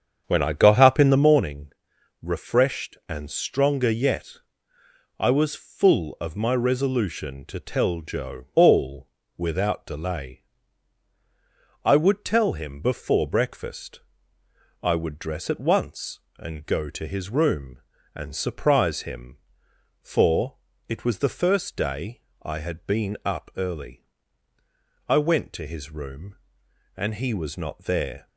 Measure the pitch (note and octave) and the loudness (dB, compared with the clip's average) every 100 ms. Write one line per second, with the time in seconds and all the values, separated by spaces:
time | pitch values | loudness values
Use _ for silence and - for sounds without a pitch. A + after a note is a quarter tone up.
0 | _ _ _ F2 D2 D2 G#2+ G#2+ C3 - | _ _ _ 0 0 6 6 8 6 6
1 | C#3 C3+ D3+ D3+ E2 C#2+ C#2+ _ _ _ | 4 6 6 4 2 -8 -16 _ _ _
2 | _ _ E2+ E2+ - A#2+ C3 - - - | _ _ -6 -6 0 2 2 0 -12 -16
3 | - D2+ D2 - - - C#3+ C#3 B2 A2+ | -10 -8 -6 -8 -6 0 0 2 0 2
4 | C3 G2+ - - _ _ _ _ _ _ | 0 -2 -8 -20 _ _ _ _ _ _
5 | _ _ A#2 C#3 D3+ - - - G3 A#2+ | _ _ 2 2 0 -4 -18 2 4 4
6 | D#2 - E2 E2+ A#2 B2+ A#2+ B2+ C3+ B2+ | 0 -6 -8 -2 0 2 0 0 0 0
7 | G2 - D2 C2+ C2 F2+ - C3+ G#2 E2+ | -2 -4 -10 -10 -10 -12 -6 -2 0 -2
8 | D#2 D2+ C2 C2 B1 - E3+ F2+ C2+ C#2 | -6 -8 -6 -10 -2 6 8 6 2 -12
9 | - _ _ - E2+ E2 G#2 - - D2+ | -18 _ _ -4 -2 0 -2 -4 -6 -6
10 | F2 E2+ C2+ B1 _ _ _ _ _ _ | -4 -6 -8 -16 _ _ _ _ _ _
11 | _ _ _ _ _ _ _ _ - D3 | _ _ _ _ _ _ _ _ 2 4
12 | E3+ G#3 - A3+ G#3 D#2+ D2+ C#2 A2+ - | 4 0 0 0 0 -2 -8 -2 -2 -2
13 | - A2 D2+ G#2 B2 - A1+ - - - | 0 0 2 0 -2 -6 -12 -12 -16 -20
14 | _ _ _ _ _ _ _ _ G#2 E2+ | _ _ _ _ _ _ _ _ 0 0
15 | E2 D2+ D#2+ D#2 - D3+ C#3 F#3+ C#2+ - | -2 -6 -8 -6 -4 -2 2 0 0 -12
16 | - - _ - E2+ D#2 D2 F2+ D2+ - | -14 -16 _ -14 -10 -10 -2 -2 -2 -8
17 | D#2 G2 F#2 B2+ D#3+ D#2 C2+ B1 _ _ | -6 -6 -4 0 0 0 -8 -18 _ _
18 | _ - D2 C#2 - - D3+ C#3 F2+ D#2 | _ -12 -10 -6 -8 -2 2 2 2 -2
19 | - B1 B1 B1+ _ _ _ _ _ _ | -10 -12 -14 -20 _ _ _ _ _ _
20 | - - F2+ E2 A#2+ _ _ _ - A#2 | -4 2 4 4 -2 _ _ _ -10 -4
21 | A#2 G#2+ C3+ - F3 G3 - - D2 C#2 | -4 -2 -4 0 0 0 -2 -6 -4 -4
22 | F#2 A#2+ _ _ - D#2 D#2+ D#2+ - A2 | -8 -12 _ _ -8 -6 -6 -8 -2 -2
23 | G2+ G#2 G2+ E2 - - F#2 D#2+ B1+ - | -2 -4 -4 -4 -8 -6 -4 -4 -10 -16
24 | _ _ _ _ _ _ _ _ _ _ | _ _ _ _ _ _ _ _ _ _
25 | - C#3+ D3 D#3+ - - C#2 D#2 C#2 D2+ | 0 0 2 0 -2 -10 -8 -8 -8 -10
26 | C2+ C2+ G2 - _ _ _ _ _ - | -10 -10 -14 -16 _ _ _ _ _ -6
27 | G#2 G#2+ B2+ G#2 D2+ F2 D#2+ - - F2+ | -6 -4 -4 -2 -4 -6 -8 -6 -2 -2
28 | C#2 B1+ _ | -2 -8 _